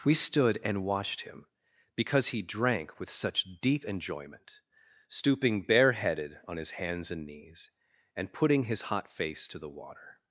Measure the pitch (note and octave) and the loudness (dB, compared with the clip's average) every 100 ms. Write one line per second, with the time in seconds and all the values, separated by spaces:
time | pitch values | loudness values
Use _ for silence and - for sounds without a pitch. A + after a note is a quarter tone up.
0 | C#3+ D#3 - D3+ B2 G#2 G#2+ G2+ F#2+ G2 | 4 4 4 4 4 2 0 -2 0 0
1 | G2 - - - - _ _ _ _ - | -2 -6 -10 -16 -20 _ _ _ _ -4
2 | A#2 C#3 - A2+ F2 G#2 B2 G#2+ D2+ - | 2 2 2 -4 -6 0 2 2 -2 -10
3 | F#2 - G#2 - F#2 F2 B2+ C#3+ B2 G2 | -8 -4 -2 -2 -4 -2 0 0 -2 -6
4 | F2 D2+ C#2+ - - - _ _ _ _ | -6 -8 -10 -16 -20 -20 _ _ _ _
5 | _ - C#3+ C3+ B2+ G#2+ F#2 A2+ C3 A2 | _ 0 2 4 4 2 4 6 6 4
6 | G#2 D#2 D2+ D2+ - E2 D#2+ - F2 F2 | 0 -2 -6 -10 -10 -6 -6 -6 -4 -4
7 | E2+ E2 D2+ D2 D#2 E2 - _ _ _ | -4 -6 -8 -14 -16 -18 -18 _ _ _
8 | _ - F#2+ - D3+ C#3+ A#2 A2 - G2+ | _ -8 -8 0 2 2 2 -4 -2 -4
9 | - - D#2+ D2+ - - D2+ C#2+ C2+ C#2 | -4 -4 -4 -4 -12 -10 -12 -12 -16 -16
10 | - - _ | -20 -20 _